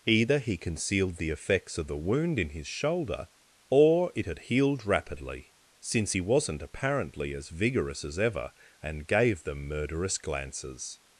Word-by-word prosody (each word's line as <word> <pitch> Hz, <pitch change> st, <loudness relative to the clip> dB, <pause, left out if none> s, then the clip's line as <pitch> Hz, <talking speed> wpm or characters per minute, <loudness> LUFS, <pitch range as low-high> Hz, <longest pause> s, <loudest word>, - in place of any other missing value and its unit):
Either 115 Hz, +6 st, +5 dB
he 115 Hz, -9 st, -3 dB
concealed 90 Hz, +2 st, -1 dB
the 80 Hz, -2 st, -3 dB
effects -, -, -1 dB
of -, -, -5 dB
the 70 Hz, -, -5 dB
wound 140 Hz, -, 0 dB
in 80 Hz, -5 st, 0 dB
his 75 Hz, -2 st, -11 dB
shoulder 160 Hz, -, -2 dB, 0.4 s
or 160 Hz, +6 st, +7 dB
it -, -, -3 dB
had -, -, -7 dB
healed 140 Hz, -1 st, +2 dB
rapidly, 100 Hz, -1 st, -3 dB, 0.2 s
since 110 Hz, -5 st, 0 dB
he 95 Hz, -, +2 dB
wasn't 115 Hz, +11 st, +1 dB
apparently 135 Hz, -, -3 dB
as 70 Hz, +1 st, -10 dB
vigorous 95 Hz, -, -1 dB
as 75 Hz, +7 st, -7 dB
ever 115 Hz, 0 st, 0 dB, 0.3 s
and 75 Hz, +1 st, -8 dB
gave 115 Hz, -10 st, +4 dB
them 70 Hz, 0 st, -7 dB
murderous 80 Hz, +5 st, -2 dB
glances. 65 Hz, -1 st, -7 dB
95 Hz, 155 wpm, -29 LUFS, -, 0.4 s, or